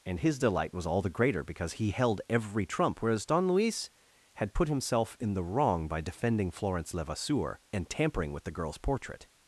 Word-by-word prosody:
And 90 -1 -4
his 155 - +2
delight 85 - +2
was 90 -1 -5
all 95 +5 +2
the 100 - -1
greater 80 - +2
because 85 -2 -6
he 110 -2 0
held 115 -4 +2
every 110 -3 +1
trump, - - +1
whereas 110 -2 +2
Don 175 +4 +3
Luis 210 +4 +3 0.5
had - - -3
put 175 -3 +2
himself 125 -5 +1
in 105 -5 -1
the 95 -2 -1
wrong 85 -2 +2
by 80 0 -2
defending 95 +4 0
Florence 90 -3 -3
Levasseur - - -2
and 95 -5 -3
tampering 150 - 0
with 70 - -9
the - - -7
girl's - - -5
portrait. - - -4
105 Hz, 195 wpm, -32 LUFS, 90-125 Hz, 0.5 s, Don